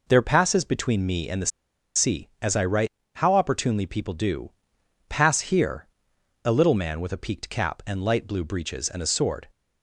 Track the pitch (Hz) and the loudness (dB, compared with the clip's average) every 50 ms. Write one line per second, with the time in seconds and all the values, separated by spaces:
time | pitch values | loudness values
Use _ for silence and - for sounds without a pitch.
0 | _ _ 127 127 113 - 147 160 185 - - 190 - - - - - 127 113 98 | _ _ 6 6 6 6 2 2 4 4 0 0 0 0 -4 -2 0 0 0 0
1 | 92 92 92 87 78 - 90 98 92 - _ _ _ _ _ _ _ _ _ - | 2 0 0 -2 -2 -2 -4 -4 -4 -4 _ _ _ _ _ _ _ _ _ 0
2 | - 135 95 76 - _ _ _ - 107 - 107 95 90 101 107 110 - _ _ | 0 0 -2 -2 -6 _ _ _ -4 -2 0 0 0 2 2 0 0 -2 _ _
3 | _ _ _ - 156 180 196 196 185 - 131 - - 127 110 104 98 90 - 107 | _ _ _ 0 2 4 4 4 2 2 -2 -2 0 0 0 0 -2 -2 -4 -6
4 | - - 90 80 104 101 82 65 62 - _ _ _ _ _ _ _ _ _ _ | -6 -6 -4 -2 -2 -2 -2 -4 -6 -12 _ _ _ _ _ _ _ _ _ _
5 | _ _ - - 147 160 143 - - - 185 180 127 73 67 - - _ _ _ | _ _ 0 2 2 4 2 0 -2 0 0 0 0 0 -4 -10 -14 _ _ _
6 | _ _ _ _ _ _ _ _ _ 120 117 131 165 170 127 101 87 80 78 80 | _ _ _ _ _ _ _ _ _ 0 2 4 4 4 4 2 0 -2 -4 -4
7 | 87 90 95 92 - - 107 - - - - 123 98 80 - - - - 101 95 | -4 -6 -6 -6 -6 -6 -6 -6 -8 -8 -4 -2 -2 -2 -4 -6 -8 -8 -6 -2
8 | 92 110 117 120 - - 101 92 85 78 98 90 80 - - 65 - - - 92 | 0 0 0 0 -2 -4 -4 -4 -4 -4 -4 -6 -6 -6 -8 -6 -8 -6 -6 -6
9 | 82 - - - 151 101 73 - - - _ _ _ _ _ _ | -4 -4 -2 -2 -2 -2 -2 -6 -12 -18 _ _ _ _ _ _